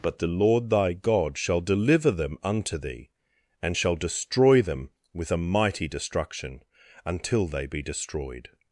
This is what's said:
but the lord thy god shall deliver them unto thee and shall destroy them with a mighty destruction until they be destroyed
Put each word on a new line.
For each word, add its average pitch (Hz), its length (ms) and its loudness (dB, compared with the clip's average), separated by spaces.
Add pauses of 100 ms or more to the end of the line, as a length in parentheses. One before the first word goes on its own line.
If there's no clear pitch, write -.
but 85 180 -2
the 85 80 0
lord 110 420 2
thy 98 240 4
god 87 440 0
shall 87 220 0
deliver 117 500 4
them 78 320 -2
unto 101 360 -2
thee 65 320 -10 (520)
and 87 160 -2
shall 87 200 2
destroy 127 680 4
them 69 300 -6 (200)
with 85 200 -6
a 85 60 0
mighty 92 500 0
destruction 71 760 -6 (420)
until 90 440 -2
they 71 180 -4
be 73 160 -6
destroyed 69 680 -8 (220)